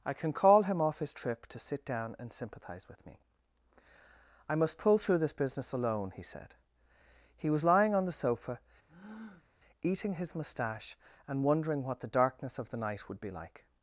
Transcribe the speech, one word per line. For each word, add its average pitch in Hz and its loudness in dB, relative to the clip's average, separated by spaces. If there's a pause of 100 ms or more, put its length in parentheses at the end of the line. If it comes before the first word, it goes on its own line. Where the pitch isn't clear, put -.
"I 143 -2
can 156 -4
call 202 8
him 185 -2
off 156 0
his 151 -6
trip - -6
to - -12
sit - -6
down 113 -4
and 120 -12
sympathise - -12
with - -20
me. - -20 (1300)
I 151 0
must 160 2
pull 214 4
through 185 2
this 156 0
business 135 -4
alone," 110 -2
he - -12
said. - -10 (800)
He 151 -2
was 151 2
lying 202 6
on 190 2
the 175 -2
sofa, 123 -2 (1200)
eating 185 -2
his 170 -6
moustache 123 -4 (300)
and 135 -2
wondering 151 2
what 127 -6
the 120 -10
darkness 127 2
of 120 -8
the 123 -6
night 107 -6
would 101 -10
be 104 -8
like. 82 -14 (180)